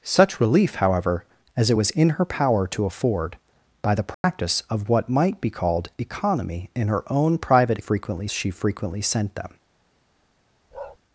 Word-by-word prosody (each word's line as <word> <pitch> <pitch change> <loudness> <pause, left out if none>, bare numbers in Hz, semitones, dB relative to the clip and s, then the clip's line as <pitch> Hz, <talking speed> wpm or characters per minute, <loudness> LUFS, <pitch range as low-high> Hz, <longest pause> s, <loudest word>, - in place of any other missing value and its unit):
Such 190 -6 +4
relief, 170 - +4
however, 90 -1 0 0.3
as 115 -2 +3
it 120 - +4
was 110 -2 +2
in 160 +1 +4
her 180 +4 0
power 120 - +1
to 105 +1 -2
afford, 95 - -2 0.5
by 105 - +2
the 110 - -1
practice 105 - -1
of 110 -1 -4
what 115 -1 +2
might 170 - +1
be 115 - -1
called 85 -4 -2
economy 120 - -3
in 115 -4 -1
her 105 -2 0
own 155 +4 +2
private 125 -6 +4
frequently, 105 -1 -4
she 100 - -2
frequently 100 +1 -4
sent 105 -2 -1
them. - - -10
110 Hz, 155 wpm, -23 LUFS, 100-140 Hz, 0.5 s, Such